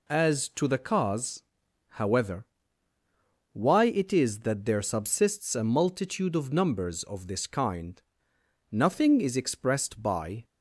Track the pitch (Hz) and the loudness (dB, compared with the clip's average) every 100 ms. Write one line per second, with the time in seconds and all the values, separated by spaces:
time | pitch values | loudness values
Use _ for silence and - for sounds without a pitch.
0 | _ 151 160 143 - - 143 131 - 208 | _ 2 2 2 -4 -2 0 0 0 0
1 | 110 107 123 - _ _ _ _ _ - | 2 0 -4 -10 _ _ _ _ _ -4
2 | 104 123 101 90 - _ _ _ _ _ | 2 2 2 -6 -12 _ _ _ _ _
3 | _ _ _ _ _ - 117 190 233 196 | _ _ _ _ _ -2 2 4 4 2
4 | 190 185 123 104 113 107 107 104 101 113 | 2 2 2 0 -4 -2 0 0 0 -4
5 | 104 - 104 - - 120 110 131 180 185 | -2 0 0 0 -6 -2 2 2 2 0
6 | 185 - 185 165 135 156 185 98 90 85 | -6 -2 -2 -2 0 0 0 0 -4 -6
7 | - 101 92 95 - - 120 90 85 - | -10 -10 -8 -8 -6 -4 -2 -4 -8 -14
8 | _ _ _ _ _ _ _ 107 160 - | _ _ _ _ _ _ _ 2 2 4
9 | 302 285 147 123 - - 127 139 - - | 4 4 4 -2 -4 -2 0 0 -2 -4
10 | 110 90 80 107 - _ | -2 -2 -4 -10 -14 _